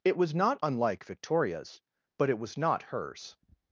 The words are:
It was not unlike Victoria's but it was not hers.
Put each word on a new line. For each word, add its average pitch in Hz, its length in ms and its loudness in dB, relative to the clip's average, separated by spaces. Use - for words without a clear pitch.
It 190 140 4
was 175 160 2
not 202 280 2
unlike 120 420 0
Victoria's 95 760 -4
but 139 120 4
it 117 80 2
was 113 200 -8
not 147 260 0
hers. - 520 -8